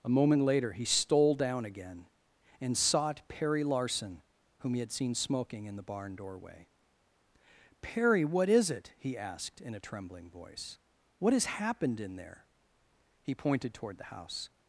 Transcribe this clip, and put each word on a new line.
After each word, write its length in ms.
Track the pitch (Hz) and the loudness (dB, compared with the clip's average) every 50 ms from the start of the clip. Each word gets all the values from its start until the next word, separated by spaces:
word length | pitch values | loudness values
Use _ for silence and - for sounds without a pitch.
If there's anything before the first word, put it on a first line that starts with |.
| - | 2
A 60 | 123 | 4
moment 340 | 123 135 143 147 151 143 139 | 4 6 8 6 6 6 6
later 280 | 135 135 139 123 113 95 | 4 4 2 0 -2 -4
he 120 | 98 120 | -6 -2
stole 500 | - - - - - 156 147 147 147 147 | 0 0 0 2 4 6 6 6 6 4
down 300 | 135 139 127 127 127 113 | 2 0 -2 -2 -4 -4
again 420 | 104 98 98 92 92 90 87 90 _ _ _ _ _ _ _ _ _ - _ | -6 -8 -10 -12 -12 -12 -14 -16 _ _ _ _ _ _ _ _ _ -12 _
and 180 | 131 127 123 | -2 -2 0
sought 500 | - - - - 156 147 151 147 - _ | 2 2 4 4 2 2 0 -4 -6 _
Perry 360 | _ - - 160 151 151 151 147 | _ -6 -2 0 0 2 2 2
Larson 600 | 143 139 127 123 117 - - 110 98 90 76 _ _ _ _ _ _ _ _ | 2 2 2 0 0 -2 -4 -6 -8 -12 -14 _ _ _ _ _ _ _ _
whom 120 | - 127 123 | -4 -2 -2
he 40 | 123 | -2
had 120 | 120 110 | -2 -4
seen 240 | - - 139 123 120 | -4 -2 -2 -2 -2
smoking 500 | - - - 143 127 120 - - 107 104 | -2 -2 -2 -2 -2 -2 -6 -8 -10 -10
in 100 | 104 101 | -8 -10
the 80 | 101 95 | -10 -8
barn 320 | - 101 101 98 98 95 | -8 -8 -8 -8 -10 -10
doorway. 540 | 95 101 95 95 92 90 85 82 82 - _ _ _ _ _ _ _ _ _ _ _ _ _ _ _ _ _ - - - _ _ _ | -10 -10 -12 -12 -12 -14 -16 -18 -20 -20 _ _ _ _ _ _ _ _ _ _ _ _ _ _ _ _ _ -20 -20 -20 _ _ _
"Perry, 420 | - - - 233 233 240 220 185 151 | -14 -8 -2 2 4 6 6 6 4
what 260 | 147 170 180 185 190 | 2 4 2 6 8
is 200 | 214 240 220 165 | 6 6 6 4
it?" 240 | 139 95 - - - | -2 -6 -8 -16 -20
he 200 | _ - 135 127 | _ -6 -6 -4
asked 440 | 110 104 98 90 - - - _ - | -4 -8 -8 -8 -8 -12 -12 _ -12
in 120 | - 123 110 | -10 -10 -10
a 60 | 101 | -10
trembling 500 | - - - 104 95 87 90 87 85 87 | -10 -10 -10 -10 -10 -10 -12 -14 -16 -16
voice. 480 | 87 87 87 92 - - - - - _ _ _ _ _ _ _ _ | -16 -16 -16 -16 -14 -14 -14 -14 -16 _ _ _ _ _ _ _ _
"What 160 | _ 180 214 269 | _ 2 4 4
has 120 | 247 - | 4 2
happened 540 | - - - 208 220 240 _ 165 131 117 107 | -2 -4 -4 -2 -4 -2 _ 0 -2 0 -2
in 160 | 107 95 92 | -6 -8 -8
there?" 300 | 92 85 82 - - _ _ _ _ _ _ _ _ _ _ _ _ _ _ _ _ | -10 -12 -14 -18 -20 _ _ _ _ _ _ _ _ _ _ _ _ _ _ _ _
He 120 | _ - 131 | _ -6 -6
pointed 400 | - - 147 139 123 - 120 107 | -2 0 0 2 2 0 -6 -6
toward 240 | - - 104 95 | -8 -10 -10 -10
the 80 | - - | -12 -14
house. 440 | - - 92 85 - - - - - _ _ _ | -14 -12 -14 -12 -12 -12 -12 -12 -12 _ _ _